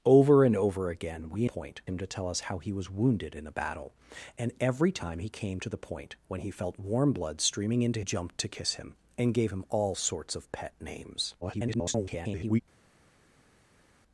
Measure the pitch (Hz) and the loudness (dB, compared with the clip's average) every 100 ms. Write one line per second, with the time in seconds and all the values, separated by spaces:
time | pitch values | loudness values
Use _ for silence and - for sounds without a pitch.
0 | 127 135 139 139 135 104 101 92 92 85 | 10 10 10 8 8 6 2 0 -4 -4
1 | 82 80 80 95 120 - 73 - - 90 | -6 -6 -8 -2 -2 -2 -10 -12 -8 -8
2 | 95 - 90 87 - 95 110 98 90 95 | -6 -6 -4 -4 -6 -6 -4 -6 -6 0
3 | 127 104 80 76 76 - 78 - 65 _ | 2 2 -4 -10 -8 -6 -6 -6 -12 _
4 | _ - - - 117 - 131 127 180 - | _ -18 -18 -6 -6 0 0 2 0 0
5 | 85 85 110 - 104 92 107 98 - 80 | -6 -6 -8 -6 -6 -4 -6 -8 -8 -10
6 | 69 - _ 92 101 - 92 - 92 117 | -10 -18 _ -8 -6 -6 -6 -6 -2 2
7 | 143 95 80 78 - - 104 120 120 113 | 2 2 -4 -2 -2 0 0 2 2 0
8 | 98 101 87 - 107 - 98 - - - | -2 -4 -4 -6 -8 -4 -6 -6 -12 -18
9 | _ - 120 117 113 95 - 110 101 90 | _ 0 2 4 2 0 -2 0 0 0
10 | - 85 - 87 - - 78 _ 76 76 | -2 -4 -6 -8 -8 -10 -10 _ -12 -12
11 | - - - - 90 - 120 117 87 117 | -10 -6 -6 -6 -6 -2 -2 0 0 0
12 | 92 85 90 95 110 110 _ _ _ _ | -2 -4 -6 -4 2 2 _ _ _ _
13 | _ _ _ _ _ _ _ _ _ _ | _ _ _ _ _ _ _ _ _ _
14 | _ | _